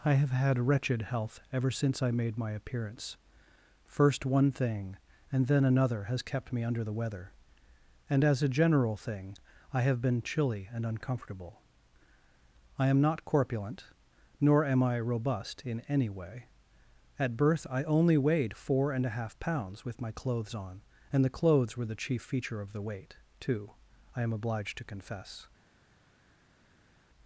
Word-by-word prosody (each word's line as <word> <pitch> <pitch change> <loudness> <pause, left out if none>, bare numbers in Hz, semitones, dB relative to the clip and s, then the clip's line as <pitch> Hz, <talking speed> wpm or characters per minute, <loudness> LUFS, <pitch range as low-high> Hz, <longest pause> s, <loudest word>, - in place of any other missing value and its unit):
I 150 -2 +4
have 140 0 +4
had 135 +1 +3
wretched 130 -2 +2
health 110 -1 -5
ever 130 0 +1
since 135 +2 0
I 130 - +2
made 120 -2 -1
my 110 -2 -4
appearance. 110 - -7 0.7
First 145 -2 +3
one 135 +1 +5
thing 105 -7 -4 0.3
and 130 -1 +3
then 140 +1 +5
another 130 -5 +3
has 125 +3 -3
kept 135 -3 -6
me 120 -2 -2
under 115 0 -2
the 110 - -6
weather, 105 -4 -6 0.8
and 140 0 +4
as 145 -3 +4
a 145 - +3
general 135 -5 +4
thing 100 -2 -9 0.3
I 130 -3 +1
have 130 -1 +2
been 125 -3 +1
chilly 115 -12 -1
and 115 0 -4
uncomfortable. 110 -6 -7 1.2
I 135 - +4
am 135 0 +5
not 155 +3 +2
corpulent, 125 -8 -1 0.6
nor 145 +1 +6
am 130 -2 +3
I 125 -1 +2
robust 120 -1 -3
in 115 0 -5
any 140 -5 +1
way. 100 +5 -12 0.7
At 120 -2 -1
birth 150 +3 +3
I 130 +1 -1
only 160 +1 +5
weighed 145 -6 +2
four 140 +1 +1
and 130 -2 0
a 120 -4 -3
half 115 -2 -7
pounds 110 - -4
with 120 -2 -8
my 115 - -5
clothes 115 0 -4
on 95 -2 -10 0.3
and 135 -1 +5
the 130 - +3
clothes 135 -5 +3
were 120 - -3
the 110 0 -6
chief 120 +3 -4
feature 125 -5 -4
of 100 0 -10
the 105 - -7
weight, 100 -2 -10 0.2
too, 105 -6 -4 0.4
I 120 - -2
am 115 -1 -1
obliged 110 -1 -4
to - - -10
confess. 100 -4 -12
125 Hz, 165 wpm, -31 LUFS, 110-135 Hz, 1.2 s, nor